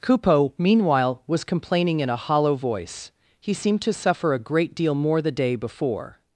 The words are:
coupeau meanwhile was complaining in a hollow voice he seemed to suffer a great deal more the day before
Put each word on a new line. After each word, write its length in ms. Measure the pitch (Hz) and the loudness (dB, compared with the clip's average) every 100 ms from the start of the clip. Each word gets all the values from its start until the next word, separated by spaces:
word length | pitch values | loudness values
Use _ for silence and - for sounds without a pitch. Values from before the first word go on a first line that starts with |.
coupeau 500 | - 254 190 151 143 - | 2 2 4 4 2 0
meanwhile 640 | 175 226 185 135 127 123 - | 2 4 4 2 2 -2 -4
was 160 | 165 | -4
complaining 560 | - 175 - 175 175 156 | -2 -6 -2 0 0 0
in 100 | 131 | -2
a 60 | |
hollow 400 | 120 - 151 151 | -4 0 2 2
voice 560 | 139 131 104 85 - - _ _ _ | 0 -2 -6 -8 -14 -18 _ _ _
he 140 | - | -6
seemed 300 | 196 208 208 | -2 0 0
to 100 | 226 | -2
suffer 400 | - 185 170 165 | -2 -2 0 0
a 60 | 131 | -2
great 340 | 113 160 170 | 0 0 0
deal 220 | - 160 | -2 -2
more 260 | 143 151 160 | 0 0 0
the 100 | 156 | -2
day 240 | 131 127 | -2 -2
before 680 | 123 117 - 139 95 - - _ | -2 -6 -4 -4 -4 -8 -18 _